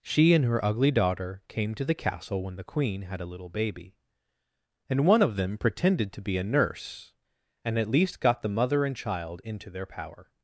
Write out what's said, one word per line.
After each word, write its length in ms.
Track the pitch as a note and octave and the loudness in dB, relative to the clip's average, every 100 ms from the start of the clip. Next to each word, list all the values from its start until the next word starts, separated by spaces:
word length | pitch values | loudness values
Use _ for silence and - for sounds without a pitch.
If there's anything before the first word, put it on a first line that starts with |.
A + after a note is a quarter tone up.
She 320 | - - D#3+ | 0 4 6
and 120 | E3+ | 6
her 180 | B2 A#2 | 4 2
ugly 280 | G#2 A2 C#3 | 0 2 2
daughter 520 | A#2+ F#2 F#2 F#2 G2 - | 4 2 0 -6 -10 -8
came 280 | - G#2+ | -4 -4
to 100 | A2 | -2
the 80 | C3+ | -4
castle 500 | E3 - F2 - G2 | -2 -2 -4 -6 -4
when 120 | F#2+ | -4
the 80 | F#2 | -10
queen 400 | - D3+ C3 F#2+ | -6 -2 -2 -4
had 180 | F2+ F#2 | -6 -8
a 40 | |
little 240 | F2 F2 F2+ | -8 -10 -8
baby, 460 | G2+ A2 F2 F#2 _ _ _ _ _ _ _ _ _ _ | -4 -4 -4 -16 _ _ _ _ _ _ _ _ _ _
and 160 | C3 | 2
one 160 | D#3+ A3+ | 6 6
of 140 | D#3 | 4
them 220 | G2+ F#2 G#2+ | 2 -2 0
pretended 540 | A#2 - F#3 E3+ G2+ | -2 2 2 2 -2
to 80 | - | -4
be 160 | G2+ F#2 | -2 -2
a 60 | |
nurse, 720 | G2 C#3 G2 - - - - _ _ _ _ _ | 0 2 0 -2 -14 -16 -20 _ _ _ _ _
and 140 | A#2 A2+ | -2 -2
at 120 | A2 | 2
least 300 | C3 F#3 - | 2 2 2
got 220 | B2+ A#2+ | 0 2
the 80 | G#2+ | -2
mother 340 | G2+ B2+ C#3+ | 0 0 0
and 120 | C#3 | 0
child 460 | C3+ A2+ F2+ E2 F2 | -4 -4 -4 -6 -10
into 260 | A2+ G#2+ - | -8 -10 -10
their 160 | F2+ F#2+ | -10 -8
power. 460 | - E2 E2+ F#2 _ | -10 -12 -14 -20 _